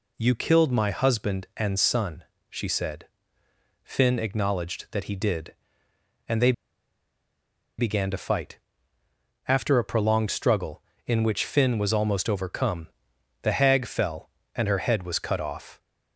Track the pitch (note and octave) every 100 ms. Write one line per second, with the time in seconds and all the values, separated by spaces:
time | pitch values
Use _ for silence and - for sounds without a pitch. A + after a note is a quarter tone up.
0 | _ _ A2+ B2 - E3 D#3 A#2+ G#2 F#2+
1 | C3+ A#2 G#2 F#2+ - - G#2+ G2 - B2
2 | F#2+ D#2 - _ _ - F#2+ - E2+ D2+
3 | - _ _ _ _ _ _ _ - -
4 | B2+ B2 G#2+ G#2 G2+ F#2+ E2+ - - G#2
5 | - F#2+ G#2 E2+ D#2 _ _ _ _ _
6 | _ _ - A2+ B2 B2 _ _ _ _
7 | _ _ _ _ _ _ _ - A#2 G2+
8 | G2 F#2+ - G2 D#2+ - _ _ _ _
9 | _ _ _ _ - C3 - C3 A2+ A2+
10 | G#2+ A2 G#2+ - B2+ G#2 E2+ D2+ _ _
11 | - A2+ A2 G#2 - - C3 A2+ G2+ G#2+
12 | G#2+ G2 - G2 F#2 - B2 E2+ E2 _
13 | _ _ _ _ B2 - C#3 C3+ B2 -
14 | F2+ D#2 - _ _ - G#2 G2 - A2
15 | F2 - - F#2 D2+ D2 - - _ _
16 | _